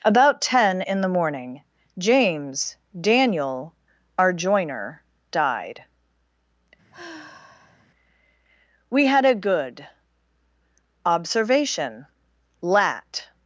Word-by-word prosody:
About 265 +6 +5
ten 220 -9 +3
in 195 +1 -3
the 190 -1 -1
Morning 140 -7 -3 0.4
James 175 - +1 0.2
Daniel 165 - +1 0.4
our 185 0 +4
Joiner 180 -5 -3 0.3
died. - - -2 3.1
We 275 +2 +4
had 270 0 +4
a 260 -2 +5
good 190 - -3 1.2
Observation, 215 - 0 0.6
Lat. - - 0
190 Hz, 70 wpm, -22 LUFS, 155-250 Hz, 3.1 s, About